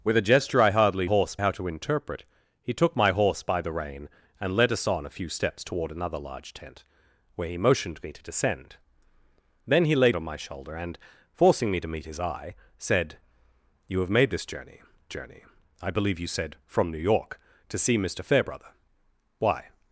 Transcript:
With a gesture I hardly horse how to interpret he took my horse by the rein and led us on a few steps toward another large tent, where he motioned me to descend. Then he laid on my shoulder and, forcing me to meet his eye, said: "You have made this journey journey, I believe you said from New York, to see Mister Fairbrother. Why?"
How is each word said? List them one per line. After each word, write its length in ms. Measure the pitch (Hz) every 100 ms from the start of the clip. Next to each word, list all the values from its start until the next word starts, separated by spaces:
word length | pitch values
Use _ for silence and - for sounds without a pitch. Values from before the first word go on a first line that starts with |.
With 140 | 110 113
a 40 |
gesture 380 | 101 135 - 135
I 120 | 107
hardly 380 | 104 104 95
horse 320 | 92 104 87 -
how 160 | 101
to 160 | 92 90
interpret 560 | 80 - 147 - 71 - _ _ _
he 100 | -
took 220 | 120 165 -
my 160 | 104
horse 320 | 95 101 82
by 180 | - 90
the 100 | 82
rein 360 | 80 76 69 73 _ _ _
and 160 | 95 95
led 160 | 120
us 160 | 113 -
on 180 | 87 73
a 100 | -
few 140 | 85
steps 340 | - 82 -
toward 280 | - 90 80
another 260 | 80 87 78
large 360 | 69 65 -
tent, 300 | - 65 64 _ _ _ _ _ -
where 120 | 85
he 100 | 87
motioned 440 | 110 135 - 78
me 100 | 78
to 100 | -
descend. 540 | - - 135 73 65 - _ _ _ _ _ _ _ _ -
Then 200 | 151 156
he 100 | 147
laid 180 | 123 87
on 80 |
my 120 | 80 76
shoulder 400 | - 71 69 80
and, 220 | 87 82 - _ _
forcing 380 | _ 180 - 110
me 80 | 90
to 80 | 82
meet 180 | 80 76
his 140 | 78
eye, 340 | 87 71 76 - _ _
said: 400 | - 98 80 - _ _ _ _ _ _ _
"You 120 | 92
have 100 | 90
made 200 | 110 131
this 160 | 87 -
journey 360 | 73 64 - _ _ _
journey, 360 | - - - _ _ _ _
I 80 | 92
believe 300 | 92 101 82
you 80 | 85
said 300 | - 80 -
from 280 | _ - 90
New 80 | 78
York, 400 | 87 87 - - _ _ _
to 80 | 95
see 200 | - 113
Mister 240 | 92 -
Fairbrother. 500 | - 139 - 69 - _ _ _ _ _ _ _
Why?" 300 | 107 69 - _ _